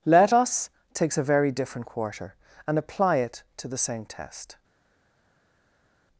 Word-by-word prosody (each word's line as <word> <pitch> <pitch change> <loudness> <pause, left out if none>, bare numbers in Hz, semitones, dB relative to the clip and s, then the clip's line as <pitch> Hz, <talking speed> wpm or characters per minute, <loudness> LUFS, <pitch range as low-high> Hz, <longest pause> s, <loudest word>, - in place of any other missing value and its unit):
Let 175 +8 +7
us 245 +1 +3 0.2
takes 160 -3 0
a 155 - +1
very 145 0 +3
different 125 -2 -6
quarter, 110 -3 -8 0.3
and 155 0 0
apply 180 +5 +1
it 120 -2 -4
to 140 - -10
the 130 0 -8
same 115 -3 -1
test. - - -14
145 Hz, 135 wpm, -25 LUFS, 125-170 Hz, 0.3 s, Let